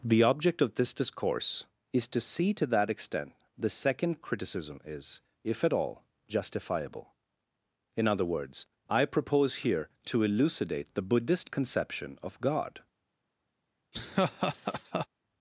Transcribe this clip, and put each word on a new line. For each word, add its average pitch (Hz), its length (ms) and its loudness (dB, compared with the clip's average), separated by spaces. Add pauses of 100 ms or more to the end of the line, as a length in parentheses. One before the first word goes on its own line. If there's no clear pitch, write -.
The 113 200 6
object 151 400 4
of 117 120 0
this 127 200 0
discourse - 720 -2 (260)
is 123 140 0
to - 120 -2
see 190 360 0
to 156 100 0
that 107 240 2
extent 80 440 -4 (220)
the 110 140 0
second 143 540 0
criticism 85 600 -6
is, 73 380 -10 (220)
if - 200 -2
at 165 100 4
all, 76 320 -2 (220)
justifiable. - 880 -4 (840)
In 110 120 2
other 98 180 2
words, 76 400 -6 (240)
I 120 160 4
propose 143 520 2
here 85 320 0 (160)
to 113 180 2
elucidate 104 720 0
the 101 80 -2
Buddhist 120 480 0
conception 82 720 -4
of - 180 -8
God. - 400 -2 (2500)